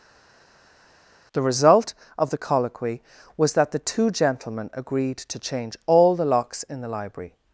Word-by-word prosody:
The 140 - -1
result 150 - +5 0.2
of 155 -3 0
the 150 - -4
colloquy 120 -3 -3 0.3
was 155 -1 +2
that 150 -1 +2
the 150 - -3
two 225 +7 0
gentlemen 125 - -2
agreed 130 0 -4
to - - -9
change 120 -5 -7
all 170 +2 +7
the 170 - -1
locks 120 -4 -1
in 140 -3 -12
the 120 - -10
library. 100 -5 -10
135 Hz, 150 wpm, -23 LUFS, 120-155 Hz, 0.3 s, all